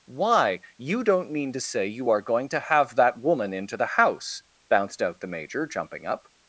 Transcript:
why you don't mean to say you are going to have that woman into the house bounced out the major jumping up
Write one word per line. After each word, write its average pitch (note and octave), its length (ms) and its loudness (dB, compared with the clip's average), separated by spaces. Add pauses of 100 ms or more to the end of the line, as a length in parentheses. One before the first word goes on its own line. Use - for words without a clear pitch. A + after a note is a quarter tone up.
why C3+ 540 2 (160)
you F#3 260 -4
don't F#3 260 2
mean C#3+ 240 -4
to C3 60 -4
say A2+ 260 -2
you A#2 240 -2
are G#2 140 4
going A#2+ 280 0
to D3+ 100 -2
have C#3+ 360 2
that B2 240 4
woman A#2+ 320 0
into G2 240 -6
the A2+ 220 -2
house - 460 0 (260)
bounced G2+ 320 2
out F2+ 180 -2
the F#2+ 80 -8
major F2 380 -6
jumping D#2+ 400 -8
up - 240 -6 (200)